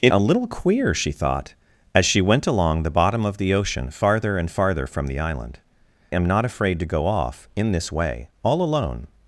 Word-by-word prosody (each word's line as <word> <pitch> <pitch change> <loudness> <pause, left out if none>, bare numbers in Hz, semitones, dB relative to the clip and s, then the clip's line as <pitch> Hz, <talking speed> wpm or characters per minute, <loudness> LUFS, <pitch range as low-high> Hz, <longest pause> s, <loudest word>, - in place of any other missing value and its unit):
"It 125 0 +7
a 120 -6 +7
little 175 - +3
queer," 220 +5 +1
she 75 - -1
thought, 70 -3 -3 0.4
as - - +7
she - - +5
went 105 +9 +3
along 80 -6 +2
the 80 - -2
bottom 85 +8 +2
of 100 -1 -3
the 95 -1 +1
ocean, 95 -11 -1
farther 105 +5 +1
and 85 -2 -3
farther 95 -7 0
from 70 - -5
the 70 0 -5
island," 70 -6 -6 0.5
am 90 0 0
not 100 +5 +3
afraid 100 -8 -1
to - - -4
go - - 0
off - - -3
in 105 +2 0
this 85 -2 -3
way - - -3 0.2
all 155 +5 +2
alone. 150 - -2
95 Hz, 205 wpm, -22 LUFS, 80-110 Hz, 0.5 s, It